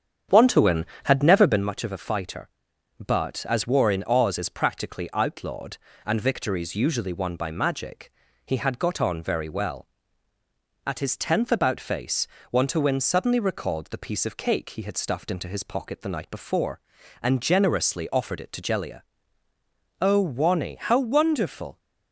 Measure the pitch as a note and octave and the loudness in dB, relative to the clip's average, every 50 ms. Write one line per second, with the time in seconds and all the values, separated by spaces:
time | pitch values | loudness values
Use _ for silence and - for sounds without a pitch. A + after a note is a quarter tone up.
0 | _ _ _ _ _ _ - G#3+ B3 B3+ - - A2 F#2+ E2+ D#2+ D#2+ - - - | _ _ _ _ _ _ 8 8 8 8 6 6 6 6 4 2 -2 -4 -10 -8
1 | - - C#3 C3+ C#3+ D#3 F#3 - G#2+ B2 A2+ G2 G2 G#2 G2 - - G2+ G2 F2 | 2 2 2 6 8 6 8 8 8 6 6 2 2 0 -4 -4 -6 -6 -6 -8
2 | - - A2 G2+ F2+ - - - - _ _ _ _ _ _ _ _ _ _ _ | -4 -2 -2 -2 -2 -6 -10 -12 -12 _ _ _ _ _ _ _ _ _ _ _
3 | G2+ - A#2 F#2 D#2+ D2 - - - - A#2+ A2+ - A#2 B2+ C#3 A#2+ G#2+ G2 F#2+ | -2 0 0 0 0 -2 -6 -10 -4 -2 -2 -2 0 2 4 4 4 4 2 2
4 | - - A#2+ B2+ A#2+ G2+ F#2 - F2 - _ - D#3+ B2+ - - - - - - | 0 2 2 4 4 2 0 -2 -6 -6 _ -2 -2 -2 -2 -4 -10 -8 -6 -8
5 | F2 - - F#2 A2 C#3+ - - - D#2+ B1 G1+ - - - - _ - - - | -8 -4 -2 -2 -2 -2 -2 -6 -8 -8 -8 -8 -10 -12 -14 -16 _ -20 -20 -12
6 | _ F#2+ A2 A2 G2+ C3 C3 - - G#2+ G2 F2+ E2+ - - G2+ A#2 E3 C#3+ B2 | _ -2 -2 0 0 0 -2 0 -2 -2 -2 -2 -2 -2 -2 0 0 2 0 0
7 | F#2+ F#2 F2 F2 F#2+ F2 F2 D#2+ E2+ D#2+ D#2+ F2+ B2+ E3+ E3+ - - - - _ | -2 -4 -2 -2 -2 -2 -2 -4 -6 -6 -4 -2 -2 -2 -2 -4 -10 -10 -12 _
8 | - - _ _ _ _ _ _ _ - C3+ A#2 - C3+ B2+ - - F3 F3 - | -20 -20 _ _ _ _ _ _ _ -4 -2 0 0 -2 -2 0 -2 -2 0 0
9 | C3 G2 E2+ E2 E2 - F2 D#2+ D#2 D#2+ D#2+ G2 G2+ F2+ C#2 C2 - _ _ _ | 0 0 0 -2 -2 -2 -2 -2 -2 -4 -4 -4 -4 -4 -4 -8 -14 _ _ _
10 | _ _ _ _ _ _ _ _ _ _ _ _ _ _ _ _ _ C#3 C3 - | _ _ _ _ _ _ _ _ _ _ _ _ _ _ _ _ _ -8 -4 -4
11 | C#3+ C3 - _ - - D#3+ G3 A#3+ - A#3+ F#3+ D#3 B2+ - - - - F#2+ D2 | -4 -6 -4 _ 0 0 0 0 2 0 0 2 2 0 0 -2 -4 -4 -4 -4
12 | A#1+ - - - - _ - - - _ - B2 C3+ C#3 - E3 C#3+ C#3+ C3+ C3+ | -4 -6 -6 -6 -6 _ -10 -20 -12 _ 0 0 0 2 0 0 2 2 0 0
13 | - - - F3 - B3 A#3+ A#3+ G3+ F#3+ - - - F#2+ E2 D#2+ D#2+ - - - | -2 0 0 0 2 2 0 2 0 -2 -4 -2 -4 -4 -4 -4 -6 -8 -10 -10
14 | - - G#2+ - - A2 - - - B3 A3 - - - - - F#2 G#2 G2 - | -6 -6 -6 -4 -4 -6 -6 -4 -2 -2 -2 -2 -4 -8 -10 -8 -8 -6 -6 -6
15 | - - G2 - - - G2 F2+ - F2 F#2+ G2+ - - - G2 - - F#2 _ | -4 -4 -4 -4 -2 -6 -6 -4 -4 -6 -6 -6 -8 -6 -6 -8 -6 -6 -10 _
16 | - G2+ F2+ D#2+ D#2 _ - G#2 - - - F3+ B2+ D2+ C2+ _ _ _ _ _ | -6 -4 -4 -4 -6 _ -12 -12 -6 -2 -2 0 0 -2 -4 _ _ _ _ _
17 | - - - - - B2 C3 B2 - - F3 G3 G3+ E3+ A2 F2 - - - F2 | -20 -20 -18 -4 -2 0 0 0 0 0 2 2 4 2 2 0 -2 -2 -4 -4
18 | E2 - - C3 - - F#2 D#2 C#2 _ - - F2+ - A2 G#2 F2 C#2 A1+ - | -6 -2 -2 -2 -2 -2 -8 -8 -8 _ -12 -10 -4 -2 -2 -2 -2 -6 -10 -16
19 | _ _ _ _ _ _ _ _ _ _ _ _ _ _ _ _ _ _ _ _ | _ _ _ _ _ _ _ _ _ _ _ _ _ _ _ _ _ _ _ _
20 | F#3 G3 G3+ G3+ G3 D#3+ A#2+ A#2+ D3 F3 F#3 E3+ A2+ D#2 C#2 - - - A#3 C#4 | 0 2 4 4 2 0 0 0 2 2 2 2 0 -4 -6 -10 0 0 2 2
21 | C4 A3 B3 D4 D#4+ E4 D#4 C4 G3+ - - - E2+ C#2+ - _ _ _ _ _ | 2 2 2 4 4 4 2 2 0 -4 -4 -8 -10 -10 -10 _ _ _ _ _
22 | _ _ | _ _